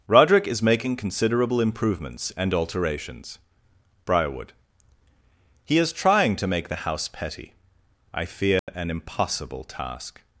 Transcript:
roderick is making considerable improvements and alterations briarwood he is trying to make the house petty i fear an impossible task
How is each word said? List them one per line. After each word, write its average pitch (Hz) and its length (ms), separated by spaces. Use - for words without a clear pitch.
roderick 156 400
is 110 140
making 117 360
considerable 120 640
improvements 95 720
and 92 180
alterations 80 880
briarwood 73 480
he 151 120
is 165 160
trying 185 440
to 101 100
make 87 200
the 85 100
house - 300
petty - 460
i 85 120
fear 95 500
an 87 160
impossible 82 720
task - 580